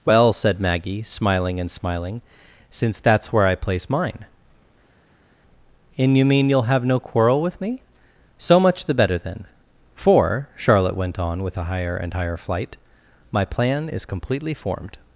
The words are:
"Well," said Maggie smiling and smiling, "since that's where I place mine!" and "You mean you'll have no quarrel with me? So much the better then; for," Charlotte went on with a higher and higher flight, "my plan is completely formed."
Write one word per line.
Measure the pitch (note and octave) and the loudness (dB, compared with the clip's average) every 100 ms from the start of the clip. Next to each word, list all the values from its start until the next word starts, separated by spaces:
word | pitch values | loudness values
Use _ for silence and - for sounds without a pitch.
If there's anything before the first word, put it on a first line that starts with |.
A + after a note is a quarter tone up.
"Well," | - A2+ A#2+ | 4 4 4
said | - G#2+ F2+ | 2 -2 0
Maggie | F#2 F2 F#2 G2+ | -2 -2 -4 -8
smiling | A2+ - G#2+ F#2+ F2+ F2+ | -8 -2 0 0 0 -4
and | F2 | -6
smiling, | - F2+ F2 F2 A#2 _ _ - _ _ | -6 -4 -4 -6 -10 _ _ -20 _ _
"since | - A#2 G#2 | -4 -4 0
that's | A#2 A2 - | 2 2 2
where | A2+ | 2
I | F#2+ | 2
place | F#2 - F#2 - | 0 -2 -4 -4
mine!" | C#3+ D#3+ - - _ _ _ _ _ _ _ _ _ _ _ _ _ _ _ _ - | -4 -4 -10 -20 _ _ _ _ _ _ _ _ _ _ _ _ _ _ _ _ -2
and | C3 C3+ | 2 4
"You | |
mean | C3+ C#3 C#3 | 4 4 4
you'll | C3+ | 2
have | A2+ C3 | 2 0
no | B2 B2+ | 0 -2
quarrel | - A#2 A2+ C#3 | 0 2 4 2
with | F3 - | -2 -6
me? | G3 B3+ _ _ _ _ _ _ | -8 -8 _ _ _ _ _ _
So | - F3 | 4 6
much | F#3 F3+ | 6 2
the | - | -2
better | C3 G2 F2+ | 2 2 0
then; | F#2 F2+ - _ _ _ _ | -4 -12 -16 _ _ _ _
for," | - G3 F3 E2+ A2 C#3+ | -2 4 4 4 -2 -6
Charlotte | - - G#2 F#2 F#2 | -4 2 4 4 -2
went | F#2 F2 | -6 -4
on | E2+ F2 | -4 -4
with | F#2+ F2+ | -6 -6
a | |
higher | E2 F#2 F2 | -6 -4 -4
and | F#2 F2 | -6 -6
higher | F2+ F2 E2+ | -6 -6 -6
flight, | - F2+ - - _ _ _ _ _ | -6 -6 -6 -14 _ _ _ _ _
"my | G#2+ | -4
plan | F#2+ - B2 C#3 D#3 | -2 -2 -2 -2 -6
is | G2 | -8
completely | - F#2 - C#3 D#3 | -8 -10 -6 -6 -6
formed." | D3+ G2 - F2+ - _ | -8 -6 -8 -10 -18 _